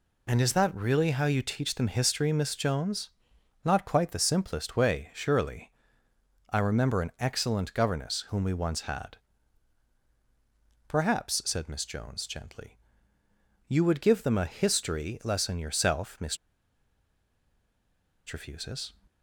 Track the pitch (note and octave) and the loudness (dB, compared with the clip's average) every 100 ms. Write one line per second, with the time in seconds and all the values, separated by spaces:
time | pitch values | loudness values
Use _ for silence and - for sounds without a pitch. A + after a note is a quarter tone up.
0 | _ _ - A#2+ B2+ F#3 F#3+ G2 G#2+ C#3 | _ _ 0 2 4 2 2 0 2 2
1 | E3 C3 D3 C#3 - - C#3 - A#2 B2 | 2 2 2 2 -2 -4 -6 0 0 2
2 | B2 - D3+ D3+ C#3+ - C#3+ C#3 F3+ G#3 | 0 2 2 2 0 -2 -2 0 -2 -4
3 | - _ _ _ _ _ D#3 F#3+ - D3 | -8 _ _ _ _ _ 2 2 4 0
4 | E3+ - - E3+ F#3+ D2+ - - B2 D2 | 2 0 2 2 0 -6 -2 2 2 2
5 | - - - C#3+ D2 A#1+ - _ _ _ | -4 -6 2 2 2 -6 -16 _ _ _
6 | _ _ _ _ _ G#2+ G2+ A2 C3 G#2 | _ _ _ _ _ 0 4 4 4 2
7 | E2+ _ B2+ - B2 G#2+ F2+ - A2+ E2 | -2 _ -4 -2 0 0 -2 0 0 0
8 | C2 - - G2+ F#2+ F2 E2+ E2 - C#2 | -4 -8 -4 -2 0 0 -2 -2 -6 -8
9 | - - _ _ _ _ _ _ _ _ | -10 -18 _ _ _ _ _ _ _ _
10 | _ _ _ _ _ _ _ _ _ D3+ | _ _ _ _ _ _ _ _ _ 0
11 | F3 G#3 - - - F2 D#2+ D2 - C#2+ | 2 0 0 -4 -2 -4 -4 -8 -8 -8
12 | A#1 B1+ - - C#2 - - _ _ _ | -10 -10 -10 -10 -12 -16 -18 _ _ _
13 | _ _ _ _ _ _ _ C#3 E3+ D#3 | _ _ _ _ _ _ _ 2 4 4
14 | G#3 A3 - G#2+ F2 - G3 - - D#2 | 4 4 4 2 2 0 0 0 -2 -4
15 | D#2 A#2 A2+ G2 - F2 D#2 - G2 D2+ | -4 -6 -4 -2 -2 -4 -4 0 2 0
16 | G2+ - D#2+ - _ _ _ _ _ _ | -4 -8 -8 -8 _ _ _ _ _ _
17 | _ _ _ _ _ _ _ _ _ _ | _ _ _ _ _ _ _ _ _ _
18 | _ _ - - - D2+ - C3+ - - | _ _ -12 -12 -12 -12 -10 -8 -10 -14
19 | _ _ | _ _